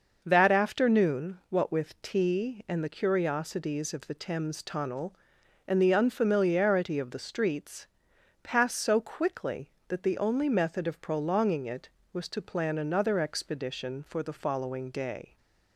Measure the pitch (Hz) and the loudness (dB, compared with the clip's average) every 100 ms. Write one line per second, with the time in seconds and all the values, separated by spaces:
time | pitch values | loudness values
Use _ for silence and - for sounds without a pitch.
0 | _ _ 170 175 190 196 208 - 254 220 | _ _ 4 6 8 6 2 2 6 6
1 | 180 131 170 185 _ 185 - 160 156 - | 6 2 -6 -12 _ 0 2 0 -2 -12
2 | - 202 180 180 240 220 - 170 156 - | -4 0 2 0 -4 -8 -6 -4 -4 -2
3 | 190 190 165 147 160 180 156 147 156 143 | 0 2 0 -2 -4 -6 -4 -4 -4 -8
4 | - 147 - 165 156 151 - 156 143 127 | -10 -10 -4 -4 -4 -6 -6 -6 -4 -6
5 | 180 _ _ _ _ _ - 190 185 185 | -8 _ _ _ _ _ 0 4 4 4
6 | 247 - 220 208 185 170 208 190 180 147 | 2 0 0 2 2 2 2 2 0 -4
7 | 127 127 - - 214 147 - - - _ | -4 -8 -8 -2 -2 -2 -8 -18 -20 _
8 | _ _ _ _ - 240 240 - - 214 | _ _ _ _ 0 2 2 0 2 2
9 | - - 339 - 147 110 139 _ _ 185 | 0 -4 -4 -2 -6 -6 -10 _ _ -4
10 | 190 185 214 247 294 220 165 196 165 156 | -2 0 0 0 2 2 0 -2 -6 -6
11 | - 156 151 190 220 156 123 127 - _ | -4 -2 0 2 2 0 -4 -8 -10 _
12 | _ 180 - 220 - 180 160 156 151 180 | _ -10 -6 -10 -6 -2 -2 -2 0 0
13 | 208 196 151 - - 147 131 - 127 135 | 2 0 -2 -4 -8 -6 -6 -6 -8 -8
14 | 147 165 156 147 151 135 131 131 131 139 | -8 -6 -6 -4 -4 -2 -4 -6 -6 -6
15 | 131 110 - _ _ _ _ | -6 -8 -12 _ _ _ _